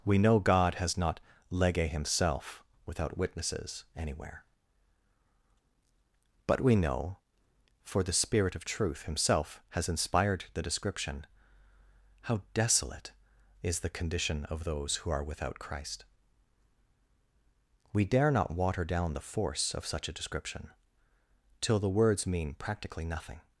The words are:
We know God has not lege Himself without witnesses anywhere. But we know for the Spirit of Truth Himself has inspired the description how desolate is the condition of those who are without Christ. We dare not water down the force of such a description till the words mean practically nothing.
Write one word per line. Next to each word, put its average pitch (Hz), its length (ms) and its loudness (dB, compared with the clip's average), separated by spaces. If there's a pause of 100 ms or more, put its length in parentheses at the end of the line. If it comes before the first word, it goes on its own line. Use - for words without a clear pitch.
We 101 140 4
know 110 220 8
God 92 360 6
has - 220 -2
not 82 220 0 (320)
lege 87 400 2
Himself 73 720 -2 (220)
without 85 320 -4
witnesses - 680 -6 (100)
anywhere. 80 500 -8 (2000)
But - 140 2
we 123 140 6
know 78 420 2 (680)
for - 180 0
the 90 120 0
Spirit 98 420 2
of 90 100 -10
Truth - 380 -2
Himself 80 580 0 (100)
has 87 180 -2
inspired 90 640 2
the 85 100 -4
description 76 640 -6 (960)
how 110 200 -2 (120)
desolate - 580 0 (500)
is 87 200 -2
the 87 80 -4
condition 80 560 -4
of 78 180 -6
those 71 340 -4
who - 140 -4
are 73 120 0
without 76 360 -6
Christ. - 460 -10 (1900)
We 104 120 4
dare 135 260 4
not 120 200 2
water 90 340 0
down 85 280 0
the - 60 -4
force - 560 -4
of - 100 -6
such - 220 -6
a 82 60 -8
description - 560 -10 (880)
till 110 180 2
the 98 120 0
words 107 360 4
mean 82 300 -2
practically - 500 -8
nothing. 82 360 -8 (200)